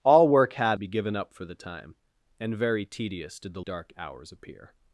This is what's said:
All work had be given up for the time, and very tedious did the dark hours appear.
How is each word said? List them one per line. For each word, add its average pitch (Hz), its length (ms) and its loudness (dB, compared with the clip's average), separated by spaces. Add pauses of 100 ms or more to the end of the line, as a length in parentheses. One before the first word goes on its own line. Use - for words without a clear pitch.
All 156 240 8
work 135 260 4
had 110 260 0
be 101 80 -10
given 104 280 -4
up 98 180 -8
for - 120 -14
the 82 100 -16
time, 85 400 -18 (440)
and 113 160 -6
very 110 300 -2
tedious 95 540 -12
did 92 140 -14
the 92 100 -12
dark 87 340 -12
hours 73 340 -16
appear. - 420 -20 (200)